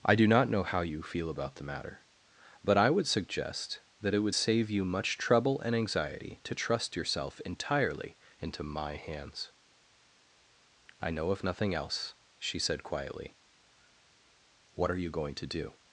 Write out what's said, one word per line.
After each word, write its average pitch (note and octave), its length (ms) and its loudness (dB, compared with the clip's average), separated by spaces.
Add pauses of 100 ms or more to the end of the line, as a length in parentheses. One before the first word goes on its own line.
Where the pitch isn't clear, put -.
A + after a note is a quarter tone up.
"I G#2 120 6
do A2 120 8
not A#2 220 6
know G#2+ 140 2
how F2+ 180 0
you E2 220 -4
feel E2 260 -4
about C#2 260 -6
the - 80 -12
matter, - 420 -10 (580)
but G2 140 6
I G#2 120 6
would E3+ 160 2
suggest - 760 -4 (200)
that G2+ 120 0
it G#2 60 4
would G#2 160 2
save A2 380 2
you G2 140 2
much F#2 340 -2
trouble B2 420 4
and A#2 140 0
anxiety F#2 720 -2
to - 100 -6
trust - 400 -2
yourself D2+ 460 -4
entirely F#2 760 -2 (240)
into D#2 220 -6
my D2+ 320 -4
hands." D2 560 -10 (1500)
"I E2 100 -2
know D#2+ 200 -2
of G2 120 -2
nothing F#2+ 320 0
else," - 400 -6 (240)
she - 200 -6
said C#2+ 240 -2
quietly. - 520 -8 (1400)
"What F2 160 0
are F2+ 60 -2
you F2 140 -4
going D2+ 240 -4
to - 120 -8
do?" D2 280 -6 (180)